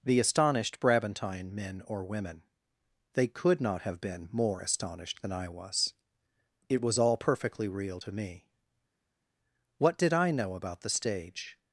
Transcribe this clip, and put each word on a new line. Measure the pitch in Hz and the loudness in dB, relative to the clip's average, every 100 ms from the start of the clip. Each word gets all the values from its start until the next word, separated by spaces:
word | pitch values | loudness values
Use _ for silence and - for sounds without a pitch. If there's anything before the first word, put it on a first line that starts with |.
The | 127 123 | 4 4
astonished | 113 - 151 131 107 - | 4 4 4 4 -2 2
Brabantine | 127 117 107 98 104 92 92 | 4 4 2 -4 -6 -6 -8
men | 101 98 95 | -8 -8 -10
or | - 104 92 | -8 -8 -4
women. | 104 92 80 _ _ _ _ _ _ _ | -6 -6 -10 _ _ _ _ _ _ _
They | - 123 | 0 2
could | - 175 170 | 2 2 4
not | 120 90 | 2 -2
have | 98 87 | -4 -4
been | 101 87 85 | -6 -8 -6
more | 113 113 92 | 0 0 0
astonished | 92 - 92 85 87 - | -4 -4 -4 -8 -10 -8
than | 98 | -6
I | 92 90 | -4 -6
was. | 87 95 - - _ _ _ _ _ _ _ _ | -10 -6 -2 -2 _ _ _ _ _ _ _ _
It | 127 | 0
was | 120 110 | 2 4
all | 117 117 | 4 4
perfectly | - 131 113 - 104 | 2 0 -2 -4 -4
real | 98 98 90 | -4 -6 -6
to | - | -8
me. | 98 101 87 _ _ _ _ _ _ _ _ _ _ _ _ _ _ | -6 -6 -10 _ _ _ _ _ _ _ _ _ _ _ _ _ _
What | 151 170 | 2 4
did | 170 | 2
I | 165 180 | 4 2
know | 143 101 | 0 -2
about | 92 95 87 | -4 -8 -8
the | - | -6
stage? | - 117 98 85 - - - _ | -2 -2 -4 -6 -14 -14 -18 _